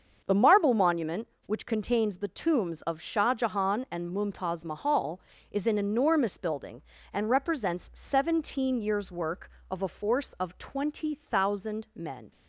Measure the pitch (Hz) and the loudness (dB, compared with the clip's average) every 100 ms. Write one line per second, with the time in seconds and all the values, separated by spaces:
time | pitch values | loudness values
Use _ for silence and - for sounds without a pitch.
0 | _ _ - 196 254 392 320 220 180 170 | _ _ 0 6 8 8 6 4 4 2
1 | 160 175 233 _ - 208 - 220 - 233 | -2 -4 -6 _ -6 -6 -2 -4 0 2
2 | 214 180 202 - 330 294 180 160 - 165 | 2 -2 -8 -2 0 2 0 -4 -4 -6
3 | - 220 220 247 226 196 190 214 254 175 | -4 0 2 2 0 0 0 0 -4 -6
4 | 175 190 208 - 180 170 165 156 294 285 | -4 -2 -4 -2 -4 -4 -6 -4 0 0
5 | 147 180 _ - _ 202 190 208 202 214 | 0 -8 _ -20 _ -2 0 0 0 2
6 | 294 320 233 - 175 147 92 117 - - | 4 4 2 0 -4 -4 -8 -16 -20 -20
7 | - 202 214 254 302 302 202 175 - - | -8 -4 0 0 0 -2 -2 -2 -6 -10
8 | - 269 277 330 - - 262 254 208 208 | 0 2 2 0 0 -2 0 0 0 -2
9 | 196 175 160 - - - - 185 185 - | -2 -4 -4 -4 -12 -20 -8 -4 -4 -4
10 | 208 254 - - 180 - - 269 294 - | 0 0 -2 -6 -8 -6 -8 -4 -4 -2
11 | 311 294 _ 208 196 202 214 214 214 - | -4 -6 _ 0 2 0 -4 -6 -8 -10
12 | 160 123 110 _ | -8 -8 -14 _